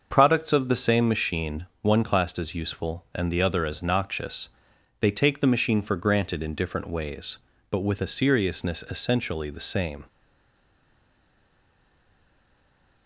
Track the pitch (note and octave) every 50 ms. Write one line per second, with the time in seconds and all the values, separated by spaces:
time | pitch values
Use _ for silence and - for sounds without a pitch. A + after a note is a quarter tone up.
0 | _ _ - C3+ C3+ D3 D#3+ D#3 - - D3+ C#3+ C3 B2 B2+ A#2+ - - A#2 A#2
1 | A#2+ A#2 A2 - - - F2+ E2 D#2+ D2+ D2+ D#2 F2 - _ _ - G#2 G#2+ A2+
2 | A2+ - - F#2+ F2 E2+ - - E2+ D2+ - E2 D#2+ - - - E2+ E2 E2 F2
3 | _ _ - - F2 E2+ E2 F2 F#2 F#2+ E2+ F2+ D#2+ D2+ D2+ - F2+ F2 F2+ G2
4 | F#2+ - - - E2 D#2+ - - - - _ _ _ _ _ _ _ _ _ _
5 | - G#2 G2+ - C#3+ D3 C#3+ - - C3 B2 A2+ - - A2 G#2+ G2+ - G2+ E2+
6 | - G#2 G2+ G#2 F#2+ - F2+ D2+ D#2 D#2 D#2 - F#2 F2 - - - E2 E2 E2
7 | D#2 D2 C#2 - - - - - _ _ _ _ _ _ - F#2+ G2 G2+ G2+ -
8 | B2 - - - C3+ C#3 C#3 A#2 G2 F2+ E2 - - F#2 E2+ - - - - -
9 | - - B2 B2 - - F2 D#2 D2+ D2+ D2 D#2 - - - G#2 F2+ D#2 D2 C#2+
10 | - _ _ _ _ _ _ _ _ _ _ _ _ _ _ _ _ _ _ _
11 | _ _ _ _ _ _ _ _ _ _ _ _ _ _ _ _ _ _ _ _
12 | _ _ _ _ _ _ _ _ _ _ _ _ _ _ _ _ _ _ _ _
13 | _